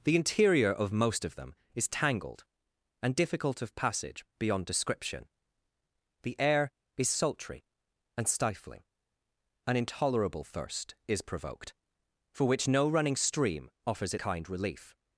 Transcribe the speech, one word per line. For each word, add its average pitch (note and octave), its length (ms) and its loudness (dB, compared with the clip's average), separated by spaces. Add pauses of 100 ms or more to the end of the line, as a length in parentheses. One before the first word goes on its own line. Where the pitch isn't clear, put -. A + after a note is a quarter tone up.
The D3+ 120 4
interior E3+ 580 6
of G2+ 180 0
most A2 320 2
of F2 120 -6
them - 180 -12 (220)
is A#2+ 120 -2
tangled F2+ 560 -4 (600)
and B2+ 120 0
difficult D3+ 460 0
of A2+ 140 -8
passage - 500 -4 (140)
beyond G2+ 260 0
description; - 600 -4 (960)
the B2 160 -6
air D3 320 2 (260)
is C3 100 2
sultry - 560 -2 (540)
and A2+ 100 0
stifling; - 540 -2 (840)
an B2 100 2
intolerable A2+ 680 0
thirst - 520 -8 (120)
is G2+ 140 0
provoked, - 540 -8 (560)
for C#3 160 0
which B2+ 200 2
no C#3 220 4
running D3+ 260 2
stream E2+ 540 0 (160)
offers G#2 300 -2
kind F2 320 -4
relief. F#2 480 -6 (220)